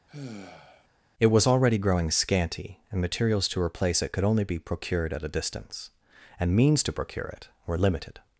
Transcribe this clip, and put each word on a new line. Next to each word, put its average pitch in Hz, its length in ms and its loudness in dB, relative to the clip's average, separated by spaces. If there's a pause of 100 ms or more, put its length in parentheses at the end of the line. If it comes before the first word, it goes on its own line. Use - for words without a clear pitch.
(1200)
It 113 120 6
was 110 160 6
already 127 320 4
growing 90 320 2
scanty, - 720 -2 (100)
and 95 100 -2
materials 104 480 0
to 92 120 -4
replace 87 420 0
it 80 100 -6
could 92 120 0
only 107 200 2
be 87 140 -4
procured 82 560 -4
at 73 80 -8
a 76 60 -6
distance, - 600 -8 (500)
and 87 160 2
means 143 280 4
to - 100 -2
procure - 320 -6
it - 240 -14 (160)
were 85 140 -2
limited. 90 420 0 (200)